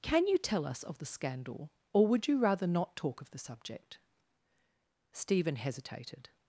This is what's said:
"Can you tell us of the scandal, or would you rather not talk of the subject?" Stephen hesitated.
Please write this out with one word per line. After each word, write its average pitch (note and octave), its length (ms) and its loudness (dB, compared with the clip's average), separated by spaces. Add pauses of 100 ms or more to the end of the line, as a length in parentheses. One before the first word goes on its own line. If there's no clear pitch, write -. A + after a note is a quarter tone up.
"Can E4+ 260 4
you G4 100 4
tell F#3 280 0
us B2+ 180 -6
of - 140 -8
the D3+ 80 -10
scandal, C3 640 -8 (200)
or G#3 160 8
would A#3 200 2
you C#4+ 100 2
rather G3 280 2
not F3 300 0
talk - 260 -4
of - 80 -16
the - 80 -14
subject?" - 600 -14 (1120)
Stephen E3 440 0
hesitated. C3 760 -8 (200)